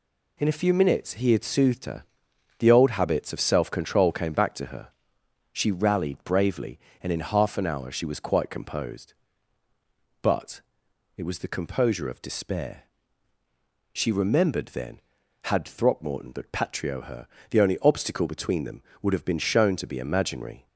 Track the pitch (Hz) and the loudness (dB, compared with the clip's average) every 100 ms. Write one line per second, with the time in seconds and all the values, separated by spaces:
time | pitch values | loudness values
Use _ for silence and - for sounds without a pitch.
0 | _ _ _ _ 147 151 180 180 190 85 | _ _ _ _ -2 0 0 4 4 2
1 | - 107 123 110 - - 135 123 - 53 | -2 -2 2 2 2 2 2 2 -8 -12
2 | - _ _ _ _ _ 113 120 131 101 | -14 _ _ _ _ _ 8 8 6 2
3 | 85 76 - 80 - 92 82 - 82 104 | 0 0 -2 -6 2 2 2 -4 0 2
4 | 90 - 82 78 104 - 67 57 - _ | 2 2 -2 0 -2 -2 -10 -10 -16 _
5 | _ _ _ _ _ - 107 90 104 101 | _ _ _ _ _ -4 -2 2 2 2
6 | 76 69 - 92 101 - 57 - _ _ | -2 -6 0 2 2 -2 -10 -12 _ _
7 | 90 82 - 107 107 - 92 73 65 - | -4 -4 0 2 2 0 -4 -4 -8 -8
8 | 80 73 - 92 76 - - 76 64 55 | -6 -6 0 0 0 -10 -8 -8 -8 -12
9 | - _ _ _ _ _ _ _ _ _ | -18 _ _ _ _ _ _ _ _ _
10 | _ _ 110 62 - - _ _ _ _ | _ _ 0 0 -4 -18 _ _ _ _
11 | _ - 87 90 - - 82 - 123 92 | _ -8 -8 -6 -8 -8 -6 0 0 0
12 | 67 - - - - 90 65 - _ _ | -6 -8 -12 -12 -6 -6 -6 -12 _ _
13 | _ _ _ _ _ _ _ _ _ - | _ _ _ _ _ _ _ _ _ -4
14 | 117 98 98 139 180 92 - - 60 57 | 0 0 2 2 2 -2 -6 -10 -10 -14
15 | _ _ _ _ - 98 76 - 120 - | _ _ _ _ -2 -2 -2 0 0 0
16 | 76 69 64 64 - - - - 73 65 | -4 -6 -8 -12 -10 -6 -6 -4 -6 -6
17 | 62 62 57 - - 107 98 92 147 147 | -8 -12 -14 -20 0 4 4 6 4 4
18 | - - 82 78 - 87 62 55 _ - | -6 -2 -4 -2 -2 -2 -4 -10 _ -4
19 | 101 92 - 82 - 117 107 92 - 67 | 0 0 0 -2 2 4 4 2 -6 -6
20 | 65 90 95 65 57 55 _ | -2 0 0 -4 -10 -14 _